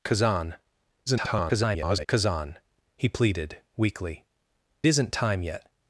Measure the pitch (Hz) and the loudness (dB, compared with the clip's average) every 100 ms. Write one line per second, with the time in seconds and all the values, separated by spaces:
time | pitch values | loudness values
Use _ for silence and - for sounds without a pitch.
0 | - 104 113 92 82 - _ _ _ _ | 0 2 2 2 -4 -10 _ _ _ _
1 | - 123 - 90 85 110 113 95 80 95 | -2 -2 0 -2 0 2 2 0 0 -2
2 | - 120 101 82 73 76 _ _ _ _ | 0 0 2 -2 -6 -12 _ _ _ _
3 | 127 - 113 87 78 - _ - 110 - | -4 2 0 0 -6 -12 _ -2 -2 0
4 | 87 78 _ _ _ _ _ _ 156 147 | -8 -8 _ _ _ _ _ _ 2 2
5 | 127 - 113 95 85 - _ _ | 0 0 0 0 -2 -8 _ _